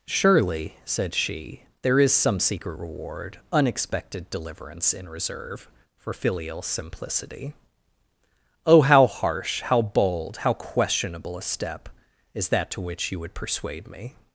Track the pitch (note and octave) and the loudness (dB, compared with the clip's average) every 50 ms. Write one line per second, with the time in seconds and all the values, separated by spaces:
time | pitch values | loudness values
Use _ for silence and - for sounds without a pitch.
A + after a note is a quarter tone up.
0 | _ - - - - G3 G3 D#3 G#2 F2 E2 D#2+ D#2+ - - - _ - - - | _ -4 -2 4 6 6 6 6 4 2 0 -4 -4 -8 -10 -14 _ -4 -2 -2
1 | G2 E2+ - - - - E2+ D#2+ D#2 - - - - _ _ _ - C3 B2+ C#3 | -2 -2 -2 -2 -4 -2 -6 -8 -10 -12 -14 -16 -18 _ _ _ 0 4 6 6
2 | C#3 C3 - - - C3+ G#2 F#2 - - G#2 - - F2+ D#2 C#2+ F2 E2 D#2+ D#2 | 6 6 4 2 2 2 2 2 0 -2 -2 -2 -4 -8 -8 -6 -8 -8 -8 -8
3 | D#2 D#2 D#2 E2+ F2 F#2 - - _ _ - D#3 C#3 B2+ G#2+ - - - - F2 | -8 -8 -8 -8 -10 -10 -12 -16 _ _ 2 4 4 4 2 -2 -4 -2 -4 -4
4 | - _ - F#2 E2+ _ - F2+ D#2+ E2 D#2+ - - D2 D#2+ F2 - - - G2 | -4 _ -10 -10 -8 _ -8 -6 -6 -8 -10 -12 -14 -14 -8 -2 -2 -2 -2 -2
5 | F#2+ D#2+ D#2+ E2 - - - - - - G2 - - - _ _ _ _ _ _ | -8 -10 -8 -6 -6 -6 -6 -8 -8 -10 -10 -12 -12 -18 _ _ _ _ _ _
6 | _ A2+ G#2+ - - A#2+ F#2+ F2 D#2+ D#2+ D#2+ F2 - - - - E2+ E2+ - - | _ -8 -8 -2 -2 -2 0 0 -4 -6 -8 -8 -6 -6 -6 -6 -6 -10 -10 -12
7 | - - - - - - - - - C#3+ - _ _ _ _ _ _ _ _ _ | -8 -6 -6 -6 -6 -6 -12 -10 -10 -10 -12 _ _ _ _ _ _ _ _ _
8 | _ _ _ _ _ _ _ _ _ _ _ _ _ E3 E3 D#3+ C3+ C#3 D3+ C3+ | _ _ _ _ _ _ _ _ _ _ _ _ _ 8 8 8 10 10 8 8
9 | C3 A#2 - - - E2+ D#2+ F#2 F#2+ - - - - - C3 A#2+ A2+ G#2 - A#2+ | 8 6 4 -2 -2 -2 -2 -2 -6 -6 -6 -6 -2 2 2 2 2 2 2 2
10 | G#2 F#2+ F2+ E2 D#2+ F2 G2+ - - C3 A#2 - - - - B2 A2 - - - | 2 2 0 -2 -6 -8 -10 -2 0 0 0 0 -6 -4 0 0 0 2 0 -4
11 | - F#2+ E2+ E2+ - F2 F2+ F2 - - - - - E2+ D#2+ - - - - - | -4 -6 -8 -8 -8 -8 -8 -8 -6 -8 -6 -6 -6 -8 -8 -10 -12 -18 -18 -20
12 | _ _ _ _ _ _ _ A2 F#2 - A#2+ G2 E2+ - - - F#2 F2 E2+ - | _ _ _ _ _ _ _ -6 -2 0 0 0 0 -4 -6 -6 -6 -6 -6 -6
13 | - - F#2+ E2+ E2 - - - - - - - - - D2 D#2+ - - - - | -6 -6 -6 -6 -8 -8 -8 -8 -6 -6 -6 -6 -6 -8 -8 -10 -12 -14 -14 -12
14 | G#2+ B2+ - - _ _ | -14 -14 -14 -18 _ _